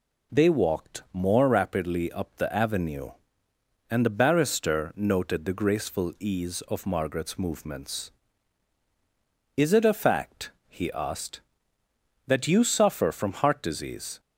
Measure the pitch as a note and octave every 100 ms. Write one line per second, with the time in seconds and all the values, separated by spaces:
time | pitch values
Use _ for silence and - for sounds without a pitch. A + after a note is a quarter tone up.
0 | _ _ _ A#2+ E3+ D3 E2+ D#2 _ -
1 | _ F#2 F#2+ A2+ C#3 G#2+ F2+ G2+ F2 F2
2 | E2+ F#2+ - - E2 G2+ A2+ G2+ E2 C#2+
3 | B1+ - _ _ _ _ _ _ _ A#2
4 | A#2 G#2 C3 E3+ C#3 - E2+ D#2 D#2+ -
5 | G2+ F#2+ F2 E2 D#2+ F#2 G2+ G#2+ - -
6 | F2 - G#2 F#2 F2 F2+ - G#2 G2 E2+
7 | D#2 E2 D#2 - F2+ D2+ D2 C#2 C2+ -
8 | - _ _ _ _ _ _ _ _ _
9 | _ _ _ _ _ - D3+ G#3+ A3 G3+
10 | C3 E2 - _ - _ _ - E2+ -
11 | C#2+ F2+ - - _ _ _ _ _ _
12 | _ _ - B2+ C#3+ F#3+ A#3+ - G#3 -
13 | E2+ - G#2 - C#3+ D3 E2+ D2 C#2+ A1+
14 | - - _